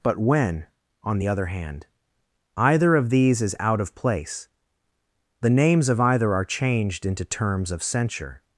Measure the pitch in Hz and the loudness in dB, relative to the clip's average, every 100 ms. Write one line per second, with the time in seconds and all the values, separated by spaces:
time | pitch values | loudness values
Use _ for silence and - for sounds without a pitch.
0 | 123 98 110 151 110 80 - _ _ _ | -2 0 0 2 0 -4 -10 _ _ _
1 | 107 104 98 101 90 92 78 73 - _ | -4 -2 0 -2 -4 -6 -8 -12 -16 _
2 | _ _ _ _ _ - 123 156 170 156 | _ _ _ _ _ 0 2 4 4 2
3 | 120 131 131 117 104 - 110 107 98 - | 2 4 4 2 -2 -2 -2 -2 -4 -4
4 | 131 95 73 - - _ _ _ _ _ | -4 -2 -6 -14 -16 _ _ _ _ _
5 | _ _ _ _ 117 127 156 170 131 120 | _ _ _ _ 2 4 4 4 2 2
6 | 123 127 110 95 95 - 131 120 101 87 | 2 2 2 0 -2 -4 -2 0 -2 -4
7 | 95 92 90 - 104 95 90 85 - 123 | -4 -4 -6 -2 -2 -2 -4 -6 -4 -2
8 | 120 - 69 67 _ | -4 -6 -12 -14 _